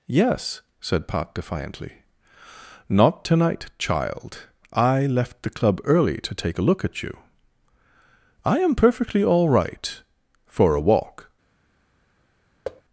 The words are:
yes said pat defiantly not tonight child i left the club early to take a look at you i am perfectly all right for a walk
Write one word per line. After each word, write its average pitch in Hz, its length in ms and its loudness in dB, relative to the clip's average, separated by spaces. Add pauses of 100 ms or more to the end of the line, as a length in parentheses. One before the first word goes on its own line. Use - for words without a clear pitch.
yes - 560 -2 (160)
said - 280 -4
pat 78 280 -6
defiantly - 600 -10 (920)
not 104 340 4
tonight 165 540 0
child - 680 -6 (260)
i 131 320 2
left 123 380 -2
the - 80 -6
club 101 320 0
early 143 380 2
to - 120 -10
take 85 240 -4
a 90 80 0
look 190 180 2
at - 200 -8
you - 160 -12 (1200)
i 254 180 0
am 359 120 0
perfectly 226 500 2
all 175 260 2
right - 520 -2 (460)
for 87 260 2
a 73 80 0
walk - 500 -2 (1600)